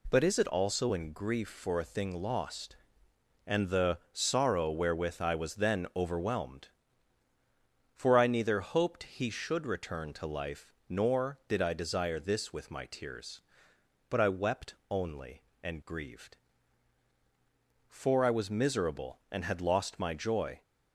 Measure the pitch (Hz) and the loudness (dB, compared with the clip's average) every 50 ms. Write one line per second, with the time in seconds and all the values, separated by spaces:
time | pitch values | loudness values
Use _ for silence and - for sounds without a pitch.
0 | _ - - 127 147 180 208 - 202 - - 90 95 101 - - 127 120 104 87 | _ 4 4 4 4 4 2 2 0 2 2 0 0 0 0 0 0 0 0 0
1 | 80 78 78 - 98 107 117 117 107 - - - - 95 87 85 82 - - 107 | -4 -8 -8 -6 -4 -2 -2 -2 -4 -6 -10 -8 -2 0 0 0 -2 -2 -4 -4
2 | 98 95 90 87 90 110 127 104 78 - - - - - - - _ _ _ _ | -4 -4 -4 -4 -4 -2 -2 -2 -4 -4 -8 -12 -12 -14 -16 -20 _ _ _ _
3 | - _ _ _ _ _ _ _ _ - 101 104 101 87 92 92 90 90 82 - | -20 _ _ _ _ _ _ _ _ -2 0 0 2 2 4 4 4 4 2 0
4 | _ _ _ - - - - 127 139 131 101 87 80 80 78 80 87 85 85 82 | _ _ _ -2 -2 2 2 4 4 4 4 4 2 2 2 2 2 2 2 2
5 | 87 85 - - 87 85 85 80 80 78 - 101 104 110 107 92 87 - _ 90 | 0 -2 -2 -2 -2 0 0 0 -2 -6 -2 0 2 2 2 0 -2 -4 _ -2
6 | 90 85 87 85 87 107 123 110 76 64 65 67 - - _ _ _ _ _ _ | -2 0 0 -2 -2 -2 -2 -2 -4 -8 -10 -18 -20 -20 _ _ _ _ _ _
7 | _ _ _ _ _ _ _ _ _ _ _ _ _ _ _ _ _ _ _ - | _ _ _ _ _ _ _ _ _ _ _ _ _ _ _ _ _ _ _ 0
8 | - 131 123 123 120 123 120 117 110 113 104 101 92 - - 165 170 170 - - | 4 6 8 8 8 6 4 2 2 2 2 0 0 0 2 2 2 2 -2 -10
9 | - - - - 131 120 107 - - - 156 170 156 123 95 - - - 90 82 | -18 -18 -6 -4 -4 -4 -4 -6 -4 -2 -2 -2 -2 -4 -4 -4 -4 -8 -6 -6
10 | 78 76 73 - - 78 76 71 71 73 71 - - - _ _ _ _ 87 95 | -6 -8 -8 -8 -6 -6 -4 -4 -6 -6 -8 -10 -14 -20 _ _ _ _ 0 2
11 | 107 120 131 127 127 139 143 _ _ _ 110 95 92 85 87 80 85 80 - 92 | 2 2 2 2 0 -4 -6 _ _ _ 0 0 2 0 0 -4 -4 -2 -2 0
12 | 87 87 80 80 80 98 104 107 - - - 76 - - - 69 62 - - - | 0 0 -2 -4 -2 -2 -2 -2 -2 -8 -10 -12 -10 -8 -10 -10 -10 -10 -12 -12
13 | 80 71 62 60 - - - - _ _ _ _ - _ _ _ _ _ _ _ | -12 -12 -12 -12 -14 -14 -16 -16 _ _ _ _ -20 _ _ _ _ _ _ _
14 | _ _ - 120 107 101 95 92 98 107 131 - - - - _ _ _ 101 95 | _ _ 2 4 4 4 4 2 0 0 0 -2 -8 -18 -18 _ _ _ -2 -2
15 | 92 82 73 69 65 64 65 - _ _ _ _ - 90 82 80 - - 82 82 | -2 -2 -6 -10 -12 -14 -16 -18 _ _ _ _ -8 -8 -8 -8 -10 -8 -8 -8
16 | 76 64 58 - - - - _ _ _ _ _ _ _ _ _ _ _ _ _ | -8 -8 -12 -18 -20 -20 -20 _ _ _ _ _ _ _ _ _ _ _ _ _
17 | _ _ _ _ _ _ _ _ _ _ _ _ _ _ _ _ _ _ - - | _ _ _ _ _ _ _ _ _ _ _ _ _ _ _ _ _ _ -20 -2
18 | - 135 131 131 127 123 117 113 101 95 107 107 131 143 135 113 90 80 76 71 | 0 2 4 6 4 4 4 2 0 0 0 0 2 2 2 2 0 0 -2 -4
19 | 65 64 - _ _ _ - 95 87 87 98 85 90 87 90 98 - - - - | -8 -10 -10 _ _ _ -6 -4 -2 -2 -4 0 2 4 4 4 2 -2 -6 -4
20 | 92 85 82 78 - 110 113 104 82 67 64 - _ _ _ _ _ _ | -4 -4 -4 -4 -2 -2 0 0 -2 -4 -6 -12 _ _ _ _ _ _